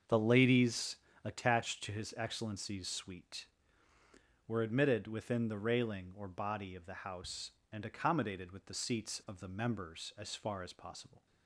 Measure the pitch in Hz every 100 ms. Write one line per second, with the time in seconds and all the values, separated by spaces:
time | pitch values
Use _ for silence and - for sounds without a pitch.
0 | - 113 110 123 127 127 123 - - -
1 | _ - 110 - 123 117 - - - 104
2 | 110 - 110 - 113 101 - 98 90 -
3 | - 90 _ - - _ _ _ _ _
4 | _ - _ _ - 113 110 120 143 113
5 | 101 110 - 120 113 107 110 120 117 98
6 | 90 95 98 87 104 107 95 92 85 92
7 | 98 90 - - - _ _ 110 110 -
8 | 147 165 110 92 90 95 - - - 117
9 | - - - 92 95 95 120 104 85 82
10 | - - 107 - 110 98 87 - 90 -
11 | - - _ _